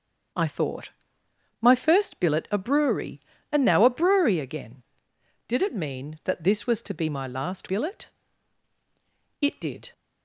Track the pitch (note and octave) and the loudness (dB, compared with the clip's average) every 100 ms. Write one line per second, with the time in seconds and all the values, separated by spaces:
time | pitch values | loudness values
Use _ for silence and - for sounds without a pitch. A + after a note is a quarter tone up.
0 | _ _ _ - D#3+ - D3 - - _ | _ _ _ -4 -4 0 -2 -4 -14 _
1 | _ _ _ _ _ _ A#3+ B3+ - F4+ | _ _ _ _ _ _ 4 4 4 2
2 | G#4 - E3+ D3+ - G3+ F#3+ C#4+ D4 E3 | 2 -2 0 0 -2 -6 0 0 2 -2
3 | A#2 C#3+ _ _ _ D4 A#3+ E3 B3 B3 | -4 -10 _ _ _ 2 4 6 4 4
4 | F4 G4 D4+ F3 C3 D3 A#2 A#2+ _ _ | 2 4 2 0 -2 -8 -10 -18 _ _
5 | _ _ _ _ - B3 G#4 G#3+ D3+ C3 | _ _ _ _ -4 -2 0 -2 -4 -6
6 | C#3+ D#3 - - E3 G#3 - A3+ - E3+ | -8 -6 -4 0 0 0 0 -4 -4 -4
7 | D#3 C#3+ C3 C3 D3+ G3 - F#3+ D#4 - | -2 -2 -4 -4 -4 -6 -4 -4 -4 -8
8 | - _ _ _ _ _ _ _ _ _ | -20 _ _ _ _ _ _ _ _ _
9 | _ _ _ _ C#4+ - D3+ G#2+ - _ | _ _ _ _ -4 -2 -8 -8 -14 _
10 | _ _ | _ _